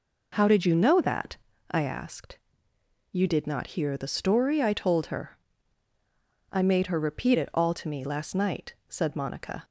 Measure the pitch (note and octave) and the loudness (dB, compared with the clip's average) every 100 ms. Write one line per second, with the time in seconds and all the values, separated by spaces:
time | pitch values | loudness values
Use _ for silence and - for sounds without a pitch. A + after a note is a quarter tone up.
0 | _ _ _ - G#3 G#3 F3 E3 A3+ F4+ | _ _ _ 2 6 6 6 4 6 4
1 | G3 - - - _ _ _ - C#3 B2 | 2 -2 -6 -12 _ _ _ -2 -2 -6
2 | E3 - - - _ _ _ _ _ _ | -10 -14 -18 -20 _ _ _ _ _ _
3 | _ F3+ F#3 D#3 D3+ C#3 - - D3 C#3 | _ -2 2 2 0 -6 -6 -4 -4 -4
4 | C#3 - F#3+ A3 C4 D4+ A#3 G#3 F#3 E3+ | -6 -2 2 2 2 0 0 0 0 0
5 | D3+ C#3 - _ _ _ _ _ _ _ | 0 -8 -8 _ _ _ _ _ _ _
6 | _ _ _ _ _ F#3+ F#3 F#3 F#3 E3+ | _ _ _ _ _ 0 2 2 0 -2
7 | D3+ - B3 A3 - - E3+ E3+ D#3 D3 | -2 -2 0 2 0 0 0 -2 -6 -6
8 | C3+ D3 D3+ F#3 G3+ C#3 - - _ - | -6 -6 -4 -2 -2 -4 -10 -20 _ -2
9 | D#3 D3 C#3 - - - - | -2 -2 -6 -6 -10 -12 -12